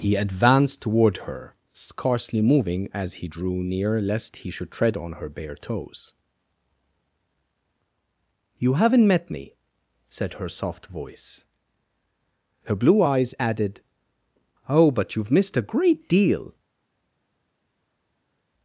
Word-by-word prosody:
He 105 0 +1
advanced 120 +8 +3
toward 110 -3 +3
her, - - -12 0.2
scarcely 120 -3 -3
moving 105 -7 +2
as 95 -3 -5
he 90 - -7
drew 90 +3 -5
near 95 +4 -1
lest 105 +2 -4
he - - -10
should - - -9
tread 115 -1 0
on 85 -1 -9
her 80 - -10
bare 75 0 -10
toes. - - -10 2.4
"You 125 +1 +1
haven't 230 - +5
met 180 -4 +2
me," 70 -1 -10 0.6
said - - -6
her - - -8
soft - - -8
voice. - - -10 1.2
Her 105 - -2
blue 180 - +5
eyes 135 -5 +2
added, 110 -4 -2 0.9
"Oh, 155 +1 +6
but 100 -5 -3
you've 110 +3 -4
missed 195 +5 +3
a - - +1
great 315 +4 +1
deal!"... 195 +3 +2
115 Hz, 120 wpm, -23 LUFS, 95-140 Hz, 2.4 s, Oh